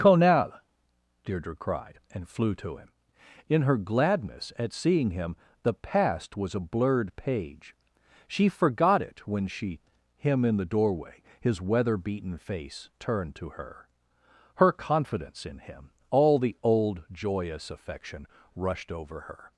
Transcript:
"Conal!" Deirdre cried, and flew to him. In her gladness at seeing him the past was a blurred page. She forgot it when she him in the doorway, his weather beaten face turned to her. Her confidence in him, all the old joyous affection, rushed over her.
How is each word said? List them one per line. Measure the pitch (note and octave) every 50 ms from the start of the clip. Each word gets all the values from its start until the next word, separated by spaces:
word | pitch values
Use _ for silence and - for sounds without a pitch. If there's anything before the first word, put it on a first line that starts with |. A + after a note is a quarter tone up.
"Conal!" | - G3+ F#3 E3 E3+ F3+ F3 C#3+ - - - - _ _ _ _ _ _ _ _ _ _ _ _ _
Deirdre | - F#2+ F2 D#2 E2+ E2
cried, | - - G2+ F2 C#2+ - - - - _ _
and | - G2+ F2 -
flew | - - A#2 A2 G2
to | - - F2+ C#2+
him. | - - - _ _ _ _ _ _ - - - - _ _
In | D3+ D#3+ C#3
her | C3+ C3+
gladness | A2+ F#2 F2+ G#2+ A#2+ C#3+ F3 G#3 F3+ A2 D#2+ B1 - - - -
at | - A#2+ A2+
seeing | - - - E3 F#3 E3 C3 G#2
him | F2 F#2 E2+ E2+ F2 _ _ _ _ _ _
the | A#2+ -
past | _ - - - G3+ G3 B2+ E2+ - - - -
was | G#2 G2 F#2 -
a | G2+
blurred | F2 D#2+ - A#2 B2 C3+ C3+ B2 A2 F2 _
page. | - - C#3 C3 A2+ E2+ C#2+ C#2+ - - - _ _ _ _ _ _ _ _ _ _ _
She | _ - - G3+
forgot | G3 - - F3+ D3+ A#2 - D#3+ F3+ G3+ F3
it | F#2+ - - - -
when | - G#2 G2+ G2 F#2
she | - - A2 G2 E2 - _ _ _ _ _ _ _
him | _ - D3 C#3 B2+ A#2+
in | A#2 G#2+
the | G2 F#2+
doorway, | E2 A2+ G#2+ G#2+ G#2+ F#2+ D#2+ C#2+ - - _ _ _ - _
his | - B2 A2 F2
weather | F#2 F#2 A2+ A#2+ B2 A#2 A2
beaten | G2 F2 G#2 G2+ G#2 G2 F#2 F2
face | D#2 _ - G#2 E2+ D2 C2+ - - - - _ _
turned | - - A#2 G2+ F2+ D2+ -
to | - F2 D#2+ - -
her. | C2+ - - - - _ _ _ _ _ _ _ _ _ _ _ _ _ _
Her | - F#3 F#3
confidence | - - - - D3 D#3+ C#3+ - - F#2 C#2+ C#2 _ - -
in | F#2 C#2+ -
him, | - - D2+ C#2+ C#2 - _ _ _ _
all | - C3+ D3 D3+ D3 C3+
the | B2+ A#2 G#2 _ -
old | A#2 A2+ A2 A2 G#2+ G2+ E2 D#2 _
joyous | F#2 E2 G#2+ G#2 G2 F#2+ F2+ E2+ D#2 D2+ - -
affection, | D#2+ - _ - D#2 C#2+ - - - D#2+ D2 - _ - _ _ _
rushed | F#2 F2+ F#2 F2+ - - - F2+
over | E2+ D#2 C#2+ D#2+ D2+ -
her. | - - - - - _